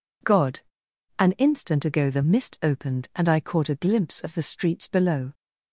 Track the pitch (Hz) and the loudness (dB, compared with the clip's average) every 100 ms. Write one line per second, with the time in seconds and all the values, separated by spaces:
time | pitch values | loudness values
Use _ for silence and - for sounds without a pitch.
0 | _ _ - 202 135 - _ _ _ _ | _ _ 2 2 2 -4 _ _ _ _
1 | _ - 185 190 285 294 - 147 156 147 | _ 0 0 4 0 0 0 0 0 0
2 | 139 135 147 226 - - 156 139 135 127 | 0 0 2 2 0 -2 -2 -2 -4 -6
3 | - - 170 160 - 170 147 143 180 220 | -6 -2 2 0 0 -2 -2 -2 0 0
4 | 165 - 165 165 151 - 175 170 - 185 | -2 -6 -6 -4 -4 -2 -2 -2 -2 0
5 | 180 147 127 - _ _ _ | 2 0 -4 -12 _ _ _